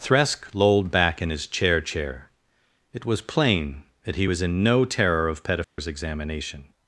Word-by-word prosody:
Thresk 140 Hz, +2 st, +3 dB
lolled 100 Hz, -1 st, +4 dB
back 85 Hz, -1 st, +3 dB
in 85 Hz, -, -2 dB
his 80 Hz, -1 st, -4 dB
chair -, -, +2 dB
chair. 70 Hz, -2 st, -7 dB, 0.6 s
It -, -, -12 dB
was 110 Hz, -2 st, -1 dB
plain 95 Hz, -, 0 dB, 0.2 s
that -, -, -6 dB
he 95 Hz, +1 st, 0 dB
was 90 Hz, -1 st, 0 dB
in 90 Hz, +1 st, 0 dB
no 120 Hz, +3 st, +5 dB
terror 90 Hz, -10 st, +1 dB
of 80 Hz, 0 st, -5 dB
Pettifer's -, -, -4 dB
examination. 75 Hz, -1 st, -7 dB
85 Hz, 165 wpm, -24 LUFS, 75-105 Hz, 0.6 s, no